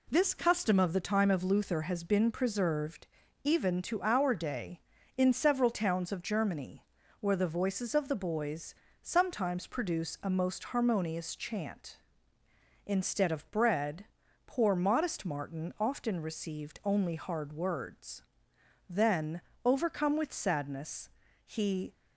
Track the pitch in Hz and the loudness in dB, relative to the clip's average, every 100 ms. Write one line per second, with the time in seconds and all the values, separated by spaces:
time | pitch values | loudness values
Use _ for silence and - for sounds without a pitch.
0 | - 294 392 - 339 349 - 190 180 175 | 2 2 2 2 2 2 4 4 4 0
1 | - 196 202 185 185 202 202 160 156 175 | 0 2 4 2 2 0 2 -2 -2 -6
2 | 170 202 226 - 247 202 175 151 151 - | 0 2 2 0 -2 2 0 0 -4 -8
3 | - _ _ _ 294 320 196 180 - 226 | -20 _ _ _ 0 2 2 0 -2 -2
4 | 208 247 285 202 160 131 90 180 _ _ | 2 2 2 0 -2 -4 -8 -12 _ _
5 | _ - 262 247 302 262 247 - 220 185 | _ 2 4 6 2 4 2 2 0 0
6 | 180 185 - 214 214 160 104 104 _ _ | -2 -6 -2 0 0 -2 -8 -14 _ _
7 | _ _ 202 185 180 165 190 - 240 294 | _ _ -2 2 0 0 -2 -2 0 0
8 | 269 226 180 160 147 160 - - _ _ | 0 -2 -2 -2 -2 -6 -10 -20 _ _
9 | - 339 370 - 180 180 - - 196 165 | 0 2 2 -2 -2 -4 -6 -6 -2 -2
10 | 165 - 196 185 180 - - 247 240 220 | -4 -6 -2 0 0 -4 -4 0 2 2
11 | 170 165 165 - - 214 139 - - - | 0 -4 -8 -10 -6 -6 -6 -10 -18 -20
12 | _ _ _ _ _ _ _ _ - 196 | _ _ _ _ _ _ _ _ -2 -2
13 | 185 - 180 160 - 208 233 156 147 160 | 0 0 2 0 -2 0 2 2 -2 -6
14 | - _ _ _ - - 214 180 185 247 | -14 _ _ _ -8 2 2 4 4 2
15 | 339 - 180 143 143 160 165 - 220 285 | 0 -4 -6 -6 -6 -6 -8 -2 -4 -2
16 | 233 180 160 - - 151 147 - 202 202 | -4 -4 -6 -8 -8 -8 -10 -6 0 2
17 | 180 160 - 165 147 151 185 156 104 - | 0 -2 -4 -4 -4 -4 -2 -2 -6 -12
18 | - - _ _ _ _ _ _ - 175 | -16 -18 _ _ _ _ _ _ -8 2
19 | 220 170 151 170 _ _ 247 262 330 - | 2 2 -2 -6 _ _ 2 2 0 0
20 | 294 302 311 - 196 151 139 135 147 - | 0 2 -2 -2 0 0 -2 -6 -8 -12
21 | - _ _ _ _ - 202 185 190 _ | -16 _ _ _ _ -2 0 0 -4 _
22 | _ | _